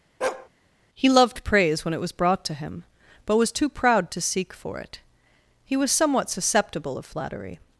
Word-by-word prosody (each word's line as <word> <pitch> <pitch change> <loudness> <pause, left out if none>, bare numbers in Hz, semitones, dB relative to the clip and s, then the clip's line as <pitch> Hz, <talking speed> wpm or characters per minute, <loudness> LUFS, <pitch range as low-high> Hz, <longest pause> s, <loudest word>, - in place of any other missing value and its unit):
He 265 - +3
loved 255 -3 +5
praise 160 -7 +2
when 165 -2 -3
it - - -6
was 180 -2 -6
brought 185 +1 0
to 160 - -3
him; 155 +3 -12 0.4
but 210 +1 +2
was 230 -1 +3
too 300 -2 -1
proud 225 -10 +2
to 180 - -8
seek 185 +1 -2
for - - -11
it. - - -15 0.6
He 270 - -3
was 275 -2 +1
somewhat 280 -9 +2
susceptible 185 - -1
of - - -14
flattery. - - -11
200 Hz, 175 wpm, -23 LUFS, 170-245 Hz, 0.6 s, loved